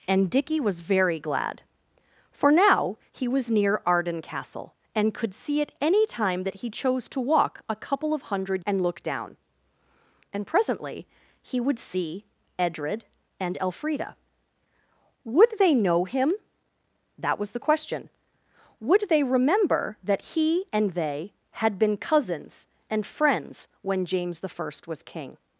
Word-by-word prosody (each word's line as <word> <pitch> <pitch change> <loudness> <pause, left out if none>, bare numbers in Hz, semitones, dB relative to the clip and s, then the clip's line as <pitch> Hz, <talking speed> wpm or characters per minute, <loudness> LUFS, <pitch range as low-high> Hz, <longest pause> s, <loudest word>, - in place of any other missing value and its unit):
And 190 0 +3
Dickie 290 - +1
was 200 - -1
very 180 -2 +2
glad. 150 -1 -3 0.7
For 285 - +4
now 375 +7 +6
he 255 - -4
was 250 -1 0
near 210 -1 +3
Arden 175 -1 +2
Castle, - - -9 0.2
and 215 0 +2
could 225 -5 -4
see 290 +8 -2
it 295 - -3
any 375 +9 +4
time 190 - -1
that 195 0 -4
he 235 +4 -6
chose 255 +2 -1
to 275 - -5
walk 290 +4 +2
a 220 - -1
couple 305 +6 -2
of 300 -4 -3
hundred 190 -2 -3
and 195 -2 +1
look 175 -1 -2
down. - - -5 0.9
And 200 0 -5
presently 410 +7 -1 0.3
he 250 - -4
would 250 0 0
see 185 0 -5 0.3
Edred 170 +4 -2 0.3
and 185 -1 -3
Elfrida. 285 - -3 1.1
Would 380 - +7
they 375 -5 +6
know 180 -8 +3
him? 265 - +1 0.8
That - - -1
was 205 0 -4
the 240 - -7
question. 310 0 0 0.7
Would 410 +1 +3
they 310 -3 +5
remember 265 - +2
that 200 +1 0
he 325 +4 +2
and 210 -2 +2
they 160 +1 -4 0.2
had 220 -4 0
been 210 -1 +3
cousins 210 - -1 0.2
and 215 -2 -1
friends 300 -1 0
when 195 -1 -1
James 175 -2 -3
the 190 - -6
First 155 -1 -8
was 160 -3 -8
King? - - -11
215 Hz, 150 wpm, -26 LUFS, 185-285 Hz, 1.1 s, Would